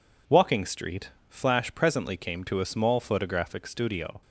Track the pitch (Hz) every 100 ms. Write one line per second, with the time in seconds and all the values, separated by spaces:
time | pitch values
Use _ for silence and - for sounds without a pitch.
0 | _ _ _ 160 - 120 - - - 90
1 | - - _ - 131 123 - - 165 143
2 | 87 95 - 87 90 95 92 113 113 123
3 | - 98 95 92 85 92 - - 120 92
4 | 78 - _